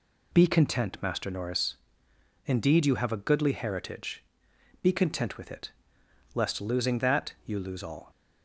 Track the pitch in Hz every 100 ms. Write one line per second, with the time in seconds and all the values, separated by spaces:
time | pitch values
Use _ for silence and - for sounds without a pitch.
0 | _ _ _ 175 175 - 151 - 107 -
1 | 95 - 98 92 90 90 - - _ _
2 | _ _ _ _ - 123 139 160 143 107
3 | 120 110 - 147 147 - 113 92 - 95
4 | - - _ _ _ _ _ _ 180 180
5 | 170 - 117 - - - - _ _ _
6 | _ _ _ 120 107 - 104 123 120 120
7 | 127 147 - - - 104 95 92 90 78
8 | - _ _ _